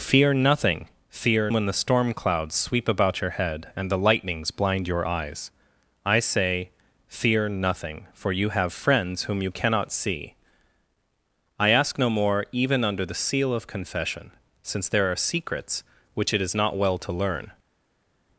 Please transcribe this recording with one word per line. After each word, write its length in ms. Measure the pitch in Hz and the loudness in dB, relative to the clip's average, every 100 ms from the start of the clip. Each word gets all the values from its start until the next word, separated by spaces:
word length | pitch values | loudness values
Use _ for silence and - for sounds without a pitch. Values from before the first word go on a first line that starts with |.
Fear 320 | - 135 143 | 4 6 6
nothing, 540 | 139 135 147 101 82 - _ _ | 4 4 4 2 0 -8 _ _
fear 420 | - 120 110 107 | -4 2 2 2
when 120 | 113 | 2
the 80 | 101 | 0
storm 400 | - - 123 123 | -2 2 2 2
clouds 420 | 113 98 85 78 | 0 0 0 -2
sweep 320 | - - 120 117 | -6 -2 -2 0
about 360 | 101 98 - | 2 2 2
your 80 | 92 | -4
head 380 | - 90 78 - | -2 -2 -2 -8
and 160 | - 95 | -8 -2
the 80 | 92 | 2
lightnings 540 | 104 113 92 82 78 | 4 2 -2 -6 -8
blind 340 | - 98 95 87 | -2 0 0 0
your 180 | 87 87 | -2 0
eyes. 420 | 85 76 - - _ _ _ _ _ | -2 -4 -10 -14 _ _ _ _ _
I 140 | 98 110 | 2 2
say, 480 | - 110 92 90 92 _ _ _ _ | 2 0 0 -2 -6 _ _ _ _
fear 420 | - 120 110 107 | -2 2 2 0
nothing, 580 | 98 95 90 80 76 95 | 0 0 0 -6 -10 -16
for 180 | - 101 | -6 -2
you 200 | 92 104 | 0 0
have 240 | 98 90 | 0 -2
friends 480 | - - 135 90 92 | 0 2 2 2 -6
whom 180 | - 101 | -4 -2
you 80 | 95 | -2
cannot 400 | - 117 110 98 | -2 0 0 -2
see. 440 | - 107 80 - _ _ _ _ _ _ _ _ _ _ _ _ - | -4 -4 -6 -10 _ _ _ _ _ _ _ _ _ _ _ _ 0
I 120 | 104 | 4
ask 280 | 120 147 - | 4 2 0
no 120 | 123 | 2
more 340 | 110 104 101 104 | 2 2 2 -2
even 340 | 123 127 135 | -4 0 0
under 200 | 110 98 | 0 -2
the 100 | 90 | -4
seal 400 | 107 - 139 135 | -4 -2 0 0
of 100 | 117 - | -2 -4
confession, 680 | 101 90 87 80 - 82 - _ _ | -10 -6 -4 -4 -6 -12 -20 _ _
since 280 | - 104 - | -8 -6 0
there 200 | 107 95 | 0 2
are 60 | 90 | 0
secrets 680 | - 170 - 71 - - _ _ _ | -2 -4 -4 -8 -6 -10 _ _ _
which 220 | - 104 | -4 0
it 60 | 104 | 0
is 120 | 92 | 0
not 240 | 107 104 95 | 0 0 2
well 220 | 98 92 | 0 0
to 140 | - | -4
learn. 400 | 87 98 80 - - _ _ _ _ _ _ _ | -2 -2 -2 -8 -18 _ _ _ _ _ _ _